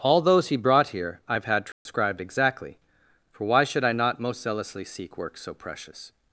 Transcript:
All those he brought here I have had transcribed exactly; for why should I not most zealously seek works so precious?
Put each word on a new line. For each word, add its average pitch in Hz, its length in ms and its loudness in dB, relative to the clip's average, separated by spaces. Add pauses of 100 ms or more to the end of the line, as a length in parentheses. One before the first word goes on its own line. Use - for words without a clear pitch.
All 147 160 6
those 180 280 4
he 147 80 0
brought 131 320 4
here 87 400 -8
I 117 80 -2
have 113 120 -4
had 104 200 0
transcribed 101 560 -4
exactly; 110 580 -4 (540)
for 107 120 -8
why 123 200 4
should 139 180 -2
I 120 80 2
not 120 300 0
most 120 200 -4
zealously 104 440 -6
seek - 320 -12
works 85 240 -10
so 87 120 -12
precious? - 600 -16 (200)